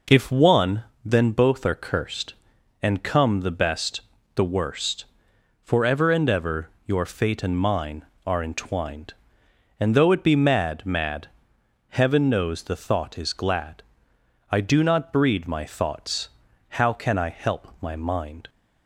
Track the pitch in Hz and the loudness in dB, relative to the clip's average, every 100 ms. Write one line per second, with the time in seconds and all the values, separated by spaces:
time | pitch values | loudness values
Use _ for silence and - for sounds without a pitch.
0 | - 135 - 131 165 147 90 104 - _ | 6 4 6 4 6 6 4 -2 -6 _
1 | 104 117 117 110 127 127 90 87 - 87 | 0 2 4 4 2 2 -2 -4 -4 -4
2 | 71 - - - _ _ _ _ 107 98 | -4 -10 -12 -14 _ _ _ _ -2 -2
3 | - 147 131 101 92 85 87 80 - - | 0 2 2 2 -2 -2 -2 -2 -8 -10
4 | _ _ _ - 90 92 73 - - - | _ _ _ -2 -2 -2 -4 -6 -8 -8
5 | - _ _ _ _ _ - 120 117 135 | -14 _ _ _ _ _ -2 0 2 2
6 | 165 165 147 95 82 80 78 _ - 95 | 2 2 2 0 -2 -6 -8 _ -4 -2
7 | 87 - 110 107 95 90 101 98 76 76 | -2 -2 -2 -2 -2 0 0 -2 -4 -12
8 | - _ - 87 80 80 - 92 76 76 | -16 _ -4 -4 -4 -8 -6 -6 -6 -10
9 | - - _ _ _ _ _ _ 107 117 | -18 -20 _ _ _ _ _ _ 2 4
10 | 165 185 165 143 143 127 82 78 92 87 | 4 4 2 4 4 2 0 -4 -4 -2
11 | 76 76 - _ _ _ _ _ _ - | -2 -6 -12 _ _ _ _ _ _ 0
12 | 131 147 139 107 85 82 - 87 - 101 | 2 4 2 2 -2 -4 -6 -8 -2 -2
13 | 76 - 78 - 95 87 76 80 _ _ | -2 -10 -10 -4 -2 -2 -6 -20 _ _
14 | _ _ _ _ _ 104 98 147 160 165 | _ _ _ _ _ -2 2 2 2 0
15 | - 139 139 98 82 78 73 - 80 73 | 0 0 2 0 -4 -8 -8 -4 -6 -4
16 | - - - _ _ _ _ - 120 113 | -10 -10 -10 _ _ _ _ -2 -2 0
17 | - 98 85 - 107 87 - - 82 80 | -2 -2 -4 -4 -4 -4 -10 -12 -10 -6
18 | 85 90 76 80 - _ _ _ | -4 -4 -6 -14 -20 _ _ _